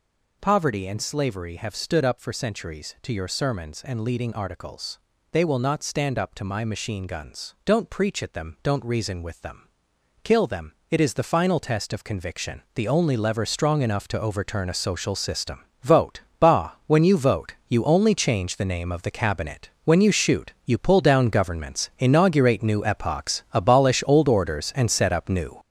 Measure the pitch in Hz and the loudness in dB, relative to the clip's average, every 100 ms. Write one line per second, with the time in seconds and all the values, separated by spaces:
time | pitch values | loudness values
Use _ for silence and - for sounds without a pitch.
0 | _ _ _ _ 196 208 156 101 95 107 | _ _ _ _ 0 0 0 -4 -6 -6
1 | - 147 139 101 85 85 110 - - 165 | -6 -4 -4 -4 -10 -10 -10 -10 -2 0
2 | 131 - - - 123 101 92 78 - - | 0 -2 -8 -6 -8 -8 -12 -12 -14 -14
3 | - 104 92 - 143 101 80 78 143 117 | -8 -6 -6 -4 -4 -4 -10 -14 -8 -6
4 | 110 120 120 110 95 87 - - - - | -4 -4 -6 -6 -8 -8 -14 -12 -14 -14
5 | _ _ _ 156 175 131 135 147 - - | _ _ _ 0 0 0 0 -4 -4 -4
6 | 143 117 95 - 98 101 113 104 - 101 | -2 -2 -6 -6 -6 -4 -4 -6 -6 -8
7 | 92 82 65 - - _ - 226 - - | -8 -10 -12 -14 -16 _ 0 0 0 -4
8 | 196 - 101 - 80 - 143 139 117 120 | -4 -4 -10 -10 -12 -6 -4 -2 -2 -4
9 | 107 90 85 - 78 - _ _ _ _ | -4 -8 -10 -12 -16 -16 _ _ _ _
10 | _ _ - 226 160 92 78 _ _ 160 | _ _ 0 2 2 -4 -10 _ _ 0
11 | 151 - - 165 185 165 - 107 - - | 0 0 -2 0 0 -2 -2 -6 -4 -10
12 | - 101 85 - - - _ - 107 151 | -8 -8 -8 -8 -10 -12 _ -6 0 2
13 | 170 123 110 110 104 - 151 151 123 101 | 2 0 0 -2 -4 0 0 2 0 -2
14 | - 98 110 101 95 104 92 - 107 87 | -4 -4 -4 -4 -4 -4 -4 -4 -4 -4
15 | - 95 - 80 - 65 _ _ 117 156 | -4 -4 -6 -6 -8 -12 _ _ 4 4
16 | - - _ _ 165 127 78 - - 156 | 4 -10 _ _ 4 6 0 -10 2 4
17 | 170 190 127 87 - - _ 117 110 175 | 6 4 4 0 -4 -20 _ 0 4 4
18 | 220 208 - 107 90 - 95 87 87 87 | 4 2 0 0 -2 -4 -4 -2 -4 -4
19 | 104 - 110 95 78 - - _ - 170 | -6 -2 -2 -2 -6 -10 -20 _ 4 6
20 | 208 - - 107 - _ - 117 - 190 | 6 4 2 0 -2 _ -2 0 4 6
21 | 147 135 120 104 92 82 71 - - _ | 6 4 4 2 0 -4 -8 -8 -8 _
22 | 127 151 190 151 127 113 110 104 104 98 | 4 6 4 4 2 2 0 0 -2 -2
23 | - 73 - - _ 120 95 127 135 127 | -4 -6 -6 -8 _ 0 4 6 6 2
24 | - 147 143 107 85 73 - - 117 - | 4 4 6 2 2 -4 -6 -2 0 2
25 | 98 87 - 92 73 - _ | 0 0 -2 -4 -4 -12 _